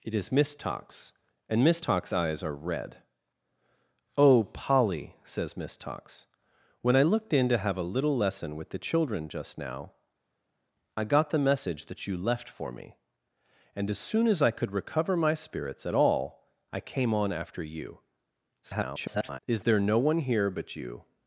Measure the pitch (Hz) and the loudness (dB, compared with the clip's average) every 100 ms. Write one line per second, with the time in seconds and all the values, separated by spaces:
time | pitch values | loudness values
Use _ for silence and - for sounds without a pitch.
0 | - 104 90 131 143 - 101 60 - - | 0 -2 2 2 2 -2 -6 -6 -8 -16
1 | - _ _ _ - 113 143 165 - 95 | -16 _ _ _ -2 2 4 2 0 0
2 | - 95 82 78 85 71 82 78 50 - | 0 -2 0 -2 -4 -4 -4 -4 -6 -14
3 | _ _ _ _ _ _ _ _ _ _ | _ _ _ _ _ _ _ _ _ _
4 | _ - 143 127 104 - - 135 110 82 | _ 6 8 8 4 -6 0 2 4 0
5 | 80 - - - 80 - 78 - - 50 | -6 -16 -8 -4 -4 -4 -8 -8 -10 -10
6 | - - - _ _ _ _ _ 123 127 | -12 -20 -20 _ _ _ _ _ 2 4
7 | 151 214 - 143 123 120 98 92 87 113 | 4 2 2 2 4 2 0 -2 -2 0
8 | 147 135 101 - 78 76 80 92 - 165 | 0 2 0 -2 -6 -6 -8 -8 -2 0
9 | 147 98 78 80 73 - 67 65 76 _ | 0 -2 -4 -8 -8 -8 -8 -8 -12 _
10 | _ _ _ _ _ _ _ _ _ - | _ _ _ _ _ _ _ _ _ -4
11 | 107 143 156 151 139 139 92 78 - 90 | 4 4 4 2 2 2 0 -6 -8 -10
12 | - 90 101 120 - - 69 58 50 _ | -4 -2 0 -2 -6 -10 -8 -8 -16 _
13 | _ _ _ _ _ _ _ - 101 101 | _ _ _ _ _ _ _ -6 -4 -4
14 | - 220 233 175 131 - 110 98 - 160 | -2 2 2 4 2 2 -2 -2 -2 -2
15 | 170 175 156 156 - 80 71 - 90 110 | 0 0 0 0 -6 -6 -6 -6 -2 2
16 | 143 73 69 - _ _ _ 98 - 139 | 4 2 -4 -10 _ _ _ -10 -6 -2
17 | 123 107 101 82 85 - 78 80 60 - | 0 0 0 -2 -6 -8 -8 -8 -10 -14
18 | _ _ _ _ _ _ - 101 65 71 | _ _ _ _ _ _ -8 -4 -4 -6
19 | - - - 67 - 113 120 107 101 113 | -6 -6 -8 -10 -4 -2 2 2 4 2
20 | 143 165 127 113 101 90 80 76 62 60 | 2 0 0 0 0 -2 -8 -10 -10 -12
21 | _ _ | _ _